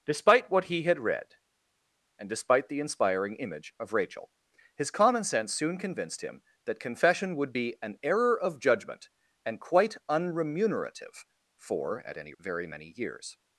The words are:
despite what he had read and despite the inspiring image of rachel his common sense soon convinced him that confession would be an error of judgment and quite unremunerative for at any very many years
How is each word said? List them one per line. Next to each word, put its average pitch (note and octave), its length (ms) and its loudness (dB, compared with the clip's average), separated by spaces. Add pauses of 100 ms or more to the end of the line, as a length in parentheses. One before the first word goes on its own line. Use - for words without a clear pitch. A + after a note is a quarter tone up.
despite G#3+ 440 6
what F#3 160 4
he E3+ 180 -2
had E3 160 2
read G#2 360 -2 (840)
and G2+ 100 -10
despite B2+ 380 2
the C#3+ 120 -6
inspiring G2+ 580 0
image E2 420 -10
of G#2 120 -8
rachel - 380 -2 (460)
his - 160 -4
common A3+ 320 4
sense A2 280 -2
soon E3+ 260 -4
convinced C3 440 -8
him C2 220 -12 (220)
that A2+ 120 -4
confession E3+ 580 0
would C3+ 200 -4
be A#2+ 280 -4
an G#2+ 220 -8
error A3+ 360 0
of E3+ 200 -4
judgment A#2 500 0 (360)
and A2+ 160 -6
quite F#3+ 340 6 (140)
unremunerative D#3+ 1120 -2 (320)
for F2 500 -4
at D2+ 120 -10
any D2+ 200 -12
very F2 300 -4
many D#2 280 -14
years E2+ 440 -8 (180)